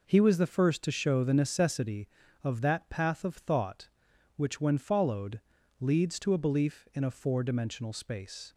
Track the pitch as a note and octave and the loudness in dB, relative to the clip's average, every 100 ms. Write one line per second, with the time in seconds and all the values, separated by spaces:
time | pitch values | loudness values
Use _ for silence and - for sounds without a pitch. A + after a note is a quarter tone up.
0 | _ F#3+ G#3+ F3 F3 - F3+ D3 - - | _ 6 6 4 0 4 2 2 -4 -2
1 | D3+ C3 B2+ C#3 C#3+ - E3+ - A2 G#2 | 0 2 4 2 2 0 0 0 -6 -6
2 | G2+ _ _ _ C#3+ A#2 C#3+ D#3+ _ - | -12 _ _ _ -6 -2 0 -2 _ -2
3 | E3 D#3+ F#3 - - D3 F#2+ - - _ | -2 -2 -6 -8 -2 -2 -2 -8 -20 _
4 | _ _ _ - C#3+ - D3+ C#3+ - G#3 | _ _ _ -4 -4 0 0 0 0 0
5 | E3+ G#2 G2+ G#2+ _ _ _ _ B2+ D#3 | 0 -2 -6 -10 _ _ _ _ 0 0
6 | F3 - - F#3 D3 C#3+ D3 - _ C#3 | 0 -2 -2 0 0 0 -2 -4 _ -6
7 | C3+ - C#3 B2+ B2 B2 A2+ - A2 G#2+ | -4 -4 -2 -2 0 -2 -4 -6 -10 -10
8 | - G#2+ F#2+ - - | -10 -10 -10 -16 -16